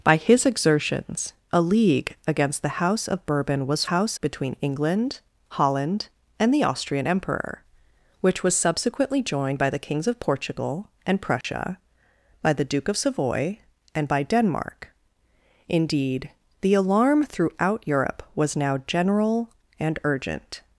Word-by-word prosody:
By 155 0 +8
his 235 - +6
exertions 160 - +1 0.2
a 175 - +6
league 180 - +3
against 145 -2 +1
the 150 -2 -3
house 190 +6 +1
of 190 -1 -4
Bourbon 140 -2 -1
was 150 +2 +1
house 200 +6 +1
between 145 -3 -4
England, 155 - -1 0.3
Holland, 145 +6 0 0.3
and 230 +4 +5
the 285 -3 +4
Austrian 140 -1 -1
Emperor, 185 +2 -2 0.6
which 185 -1 +2
was 180 0 +4
subsequently 250 - +1
joined 140 -7 -2
by 140 -1 +2
the 145 - -3
kings 150 +7 -3
of 240 0 -1
Portugal 145 +4 -3 0.2
and 190 +1 +1
Prussia, - - -4 0.6
by 155 - +4
the 145 0 -1
Duke 140 +6 -2
of 205 - 0
Savoy, 175 - -1 0.3
and 150 -2 -1
by 145 -1 +1
Denmark. 220 - 0 0.8
Indeed, 145 -4 0 0.3
the 195 +1 +5
alarm 230 +10 +4
throughout 180 - -1
Europe 140 -3 0
was 150 0 0
now 140 -2 0
general 210 - +1 0.3
and 155 0 -2
urgent. 135 - -4
160 Hz, 140 wpm, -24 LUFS, 145-205 Hz, 0.8 s, By